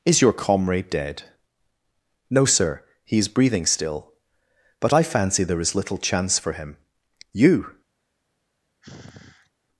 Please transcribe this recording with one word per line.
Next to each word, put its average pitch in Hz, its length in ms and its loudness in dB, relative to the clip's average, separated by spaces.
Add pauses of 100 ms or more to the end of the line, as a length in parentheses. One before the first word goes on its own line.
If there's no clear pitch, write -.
Is 170 160 4
your 117 140 6
comrade 95 560 -2
dead?' 71 340 -6 (1040)
"'No, 135 160 4
sir, 82 360 0 (240)
he 110 140 0
is 98 80 0
breathing 113 400 0
still; - 460 -6 (680)
but 123 160 2
I 160 100 4
fancy 98 400 -2
there 85 160 -2
is 85 160 -4
little 98 220 -4
chance 95 420 -2
for 80 140 -6
him.' 76 240 -12 (560)
"'You 127 420 2 (2000)